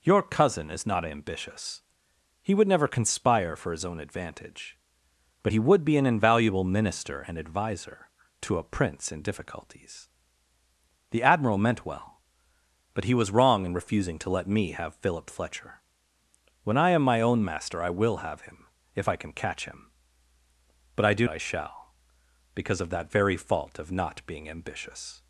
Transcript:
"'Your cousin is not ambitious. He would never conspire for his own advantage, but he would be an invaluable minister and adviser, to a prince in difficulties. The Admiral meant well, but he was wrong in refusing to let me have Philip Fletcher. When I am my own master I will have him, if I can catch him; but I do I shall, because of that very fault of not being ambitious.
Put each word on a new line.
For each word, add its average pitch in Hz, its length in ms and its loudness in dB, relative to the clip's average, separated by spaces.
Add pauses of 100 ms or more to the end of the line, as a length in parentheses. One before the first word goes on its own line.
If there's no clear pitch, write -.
"'Your 190 200 4
cousin 90 480 0
is - 160 -8
not 87 180 0
ambitious. - 760 -10 (580)
He 196 140 0
would 208 120 6
never 170 200 4
conspire 110 680 2
for 87 160 -8
his 82 140 -6
own 87 140 -6
advantage, - 800 -12 (640)
but 107 100 0
he 110 80 2
would 156 260 6
be 151 120 4
an 139 100 4
invaluable 113 560 4
minister 92 640 0
and 85 100 -10
adviser, 87 720 -8 (320)
to 95 180 -2
a 80 60 -6
prince - 460 -4
in 78 120 -10
difficulties. - 840 -12 (1040)
The 117 140 0
Admiral 135 340 4
meant 110 260 0
well, - 360 -12 (760)
but - 120 -4
he 123 80 2
was 110 180 2
wrong 110 340 4
in 87 80 -4
refusing 87 460 -2
to - 100 -6
let 90 160 -2
me 104 240 0
have 80 240 -8
Philip 85 340 -6
Fletcher. - 540 -12 (800)
When 107 160 0
I 170 120 4
am 165 120 4
my 123 180 4
own 117 240 4
master 85 380 -6
I 87 80 -2
will 98 280 0
have 80 240 -10
him, - 260 -20 (260)
if 98 140 -2
I 92 80 0
can 78 160 -14
catch - 320 -6
him; - 260 -16 (1040)
but 107 120 4
I 104 80 6
do 110 140 2
I 80 100 -6
shall, - 560 -8 (600)
because 98 260 -2
of 85 100 -4
that 85 200 -6
very 101 260 2
fault - 440 -4
of 80 100 -12
not 92 380 -4
being 78 200 -12
ambitious. - 840 -14